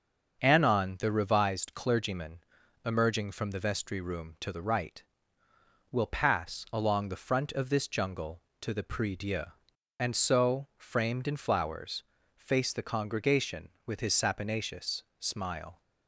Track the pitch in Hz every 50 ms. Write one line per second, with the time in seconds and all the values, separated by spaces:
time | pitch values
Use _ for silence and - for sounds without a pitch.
0 | _ _ _ _ _ _ _ _ - 131 147 165 160 123 107 101 95 92 95 95
1 | - 110 107 107 101 98 113 104 104 98 98 92 - - _ - - 127 120 117
2 | 107 - 95 87 80 78 85 85 _ _ _ _ _ _ _ _ _ 113 113 113
3 | 117 117 107 113 104 101 - - 110 104 95 95 95 107 98 - - - 104 95
4 | 90 90 90 85 80 80 80 _ - 104 87 85 87 107 113 101 85 - _ -
5 | _ _ _ _ _ _ _ _ _ _ _ _ _ _ _ _ _ _ - 120
6 | 107 - - - - 143 117 85 82 - - - - - - 113 110 107 104 101
7 | 104 98 92 - - - 127 131 147 - - 139 131 131 139 139 - - - -
8 | 98 95 92 85 80 78 82 - _ _ _ _ - - 107 104 98 - - -
9 | 113 104 95 - - 101 98 82 - - - _ _ _ _ _ _ _ _ -
10 | 131 120 117 - - - 135 123 123 123 127 135 139 _ _ _ - - - 120
11 | 113 113 120 127 127 147 147 - - - 107 92 82 78 80 82 - - - -
12 | _ _ _ _ _ _ _ _ - - 135 131 127 - - - - - - 110
13 | 107 104 113 110 - 139 143 135 - - - - 85 - _ _ _ - 113 -
14 | 123 104 - - - 104 95 - 104 107 110 113 - - - 90 - - - -
15 | _ _ _ _ - - - 107 95 90 85 78 78 87 90 _ _ _ _ _
16 | _